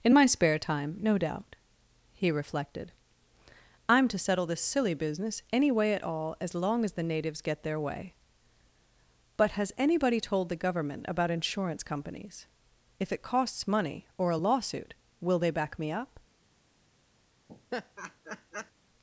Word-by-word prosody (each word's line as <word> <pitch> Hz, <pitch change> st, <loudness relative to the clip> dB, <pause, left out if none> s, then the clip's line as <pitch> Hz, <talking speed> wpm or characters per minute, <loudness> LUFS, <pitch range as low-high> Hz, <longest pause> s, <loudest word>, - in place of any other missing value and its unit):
In 235 Hz, +4 st, +9 dB
my 285 Hz, -1 st, +11 dB
spare 165 Hz, -9 st, +5 dB
time, 150 Hz, 0 st, -3 dB
no 215 Hz, -2 st, +3 dB
doubt, 175 Hz, +5 st, -5 dB, 0.6 s
he 180 Hz, -4 st, +2 dB
reflected. 145 Hz, -1 st, -5 dB, 1.0 s
I'm 255 Hz, +3 st, +8 dB
to 200 Hz, -3 st, -4 dB
settle 185 Hz, -1 st, +1 dB
this 170 Hz, -1 st, -2 dB
silly 230 Hz, -5 st, +2 dB
business 160 Hz, +9 st, -4 dB
any 270 Hz, +5 st, +4 dB
way 215 Hz, -3 st, +3 dB
at 190 Hz, -, -4 dB
all 160 Hz, 0 st, -4 dB
as 180 Hz, -, -5 dB
long 210 Hz, +6 st, +1 dB
as 195 Hz, -, -2 dB
the 170 Hz, -, -4 dB
natives 160 Hz, -1 st, -3 dB
get 150 Hz, -1 st, -4 dB
their 155 Hz, -1 st, -3 dB
way. 150 Hz, +5 st, -6 dB, 1.3 s
But 215 Hz, -1 st, +5 dB
has 205 Hz, -1 st, -2 dB
anybody 265 Hz, -5 st, +3 dB
told 190 Hz, -4 st, -1 dB
the 175 Hz, -, -2 dB
government 165 Hz, -5 st, -3 dB
about 175 Hz, -1 st, 0 dB
insurance 170 Hz, 0 st, -2 dB
companies? 150 Hz, +6 st, -9 dB, 0.5 s
If -, -, -4 dB
it -, -, -4 dB
costs 250 Hz, -3 st, 0 dB
money 195 Hz, -8 st, -1 dB
or 180 Hz, -1 st, +2 dB
a 165 Hz, -, +1 dB
lawsuit, 210 Hz, +8 st, 0 dB, 0.3 s
will 180 Hz, 0 st, +2 dB
they 170 Hz, -1 st, +2 dB
back 155 Hz, -1 st, -4 dB
me 155 Hz, 0 st, -3 dB
up? 235 Hz, +5 st, -7 dB
180 Hz, 150 wpm, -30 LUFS, 160-215 Hz, 1.3 s, my